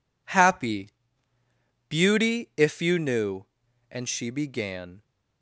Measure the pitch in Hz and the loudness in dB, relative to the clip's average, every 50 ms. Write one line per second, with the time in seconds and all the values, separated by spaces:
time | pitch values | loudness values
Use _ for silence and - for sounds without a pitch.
0 | _ _ _ _ _ - - 190 180 185 185 - - 117 107 98 98 101 _ _ | _ _ _ _ _ -2 4 4 4 4 4 0 -4 -4 -4 -6 -8 -14 _ _
1 | _ _ _ _ _ _ _ _ _ _ _ _ _ _ _ _ _ _ 143 156 | _ _ _ _ _ _ _ _ _ _ _ _ _ _ _ _ _ _ 0 2
2 | 180 196 208 214 226 226 226 233 - _ _ - 151 151 - - 170 170 175 175 | 4 4 4 2 2 0 0 -4 -6 _ _ 2 2 2 2 -2 0 0 0 2
3 | 156 139 123 113 104 101 95 95 95 _ _ _ _ _ _ _ _ _ - 123 | 0 0 0 0 0 -2 -4 -8 -12 _ _ _ _ _ _ _ _ _ -12 -10
4 | 123 - - - 123 117 123 143 151 139 123 120 104 98 92 90 90 90 90 101 | -8 -8 -8 -8 -8 -8 -6 -6 -8 -6 -6 -6 -6 -6 -6 -10 -12 -14 -18 -20
5 | _ _ _ _ _ _ _ _ | _ _ _ _ _ _ _ _